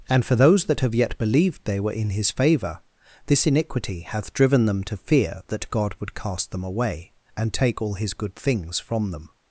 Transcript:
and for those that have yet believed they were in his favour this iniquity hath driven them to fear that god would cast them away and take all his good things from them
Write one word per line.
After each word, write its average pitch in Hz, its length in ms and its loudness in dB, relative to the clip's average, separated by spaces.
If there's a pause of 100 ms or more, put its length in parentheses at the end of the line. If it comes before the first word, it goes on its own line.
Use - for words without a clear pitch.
and 131 160 4
for 127 100 2
those 165 300 6
that - 160 0
have 117 140 0
yet 117 220 0
believed 135 480 2
they 101 140 -2
were 104 120 -2
in 107 200 -2
his 104 200 -2
favour 120 500 0 (460)
this 147 200 2
iniquity 110 540 -2
hath 104 320 -8
driven 131 320 4
them 98 200 0
to 104 120 -6
fear 90 500 0
that - 220 -8
god 104 300 -2
would - 160 -10
cast - 360 -6
them 92 120 -6
away 95 500 -6 (220)
and 110 180 -2
take 123 280 0
all 104 140 -2
his 101 180 -4
good 101 220 -8
things 92 440 -4
from 107 320 -2
them 80 200 -10 (180)